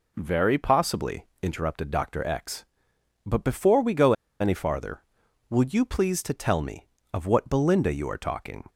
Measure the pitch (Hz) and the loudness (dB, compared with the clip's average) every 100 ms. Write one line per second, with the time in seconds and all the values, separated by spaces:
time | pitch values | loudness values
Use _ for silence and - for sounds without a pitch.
0 | _ - 80 85 98 143 - 135 170 90 | _ -10 -2 2 2 2 4 2 2 -4
1 | 69 - _ _ 90 80 80 - 73 73 | -6 -8 _ _ -6 -2 -6 -4 -4 -2
2 | 69 76 - 78 - - _ _ _ _ | -2 -6 -4 -6 -8 -14 _ _ _ _
3 | _ _ 107 117 - - 190 247 233 160 | _ _ -4 -2 -2 0 4 4 2 4
4 | 139 110 _ _ 104 90 80 69 52 - | 4 4 _ _ 0 0 -2 -4 -6 -12
5 | _ _ _ _ _ 120 131 214 254 - | _ _ _ _ _ 0 2 0 0 0
6 | 190 180 - - - 87 69 50 _ _ | 0 -2 -4 -4 0 0 -2 -8 _ _
7 | _ 95 90 117 - 139 151 190 95 73 | _ -6 2 2 2 0 4 2 2 -2
8 | 71 52 - 76 - 50 - | -4 -4 -6 -6 -10 -16 -16